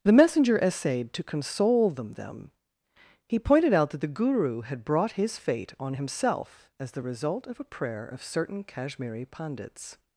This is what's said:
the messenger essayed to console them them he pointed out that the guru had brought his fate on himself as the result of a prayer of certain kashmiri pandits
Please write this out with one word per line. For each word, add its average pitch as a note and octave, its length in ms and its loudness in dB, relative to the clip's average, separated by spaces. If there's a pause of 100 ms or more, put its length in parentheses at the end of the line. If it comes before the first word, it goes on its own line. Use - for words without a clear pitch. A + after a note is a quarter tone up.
the G3+ 100 8
messenger C4+ 440 8
essayed C3 560 0
to E3+ 100 -8
console G#3 680 0
them A#2+ 220 -10
them - 380 -12 (800)
he A#3 80 0
pointed D4 340 6
out D#3 200 4
that C#3 100 -6
the D3 120 -4
guru F3+ 480 0
had A#2+ 220 -10
brought D#3+ 280 0
his G#3+ 260 -4
fate A2+ 420 -4
on C3+ 140 -6
himself - 880 -6
as C3 140 -10
the C3+ 100 -8
result D3 460 -6
of B3 120 -12
a C#4+ 100 -14
prayer A#2 360 -6
of - 160 -14
certain G3 400 -6
kashmiri B2+ 640 -8
pandits - 720 -12 (180)